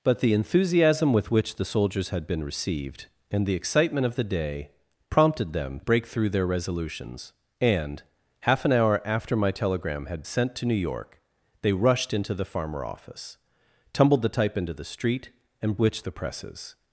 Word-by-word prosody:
But 125 -2 +3
the 120 -4 +3
enthusiasm 160 - +4
with 105 -2 +2
which 110 -1 +1
the - - -3
soldiers 100 -3 0
had 90 -5 -4
been 85 -3 -3
received, 70 -1 -5 0.2
and 100 0 0
the 100 - 0
excitement 145 - +2
of 120 -1 -2
the 125 - 0
day, 75 -8 -5 0.4
prompted 155 - +3
them 70 -1 -5
break 115 0 +2
through 110 -2 -1
their 95 -2 +1
resolutions, 85 -8 -5 0.3
and, 85 -12 +1 0.4
half 130 +2 +3
an 145 - +4
hour 110 -4 +4
after 110 +3 -2
my 100 -3 +2
telegram 90 -7 -3
had 85 -5 -8
sent 125 - -1
to 125 - -5
New 120 - +2
York, 95 -6 -4 0.4
they 105 -2 +2
rushed 125 +4 +2
into 105 0 -1
the 95 0 -4
Farmer 80 -7 -6
office, - - -12 0.6
tumbled 140 -2 +6
the 115 - +1
type 105 -3 0
into 85 -4 -3
the - - -12
street, 120 +1 -3 0.3
and 110 -2 -1
which 110 -2 +1
the - - -7
presses. - - -10
105 Hz, 175 wpm, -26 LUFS, 85-120 Hz, 0.6 s, tumbled